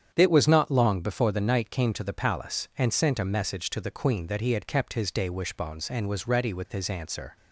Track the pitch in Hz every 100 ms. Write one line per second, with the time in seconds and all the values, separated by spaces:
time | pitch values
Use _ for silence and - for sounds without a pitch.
0 | _ - 180 160 151 156 - 131 117 95
1 | 95 - 113 101 104 123 - - 123 -
2 | 101 - 127 82 - - - - 123 -
3 | 160 123 95 104 95 92 - - 95 -
4 | 139 107 82 104 120 110 - 143 - 120
5 | 101 - 92 90 90 - 80 80 - 127
6 | 101 101 117 123 123 90 90 98 92 90
7 | 80 - - - _